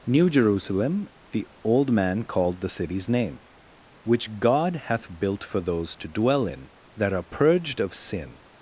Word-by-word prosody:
New 160 +9 +5
Jerusalem, 105 - +2 0.2
the - - -3 0.2
old 125 +4 +3
man 100 0 +2
called 90 -3 -1
the 95 - -3
city's 90 +2 -3
name, 120 -4 0 0.6
which 115 -2 0
God 160 +8 +3
hath 115 -7 -4
built 100 0 -2
for 100 - -3
those 85 -3 -4
to - - -10
dwell 120 - +2
in 65 -7 -9 0.3
that 100 -2 0
are 90 -2 -2
purged 155 -1 +2
of 95 - -2
sin. - - -4
110 Hz, 160 wpm, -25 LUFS, 95-130 Hz, 0.6 s, New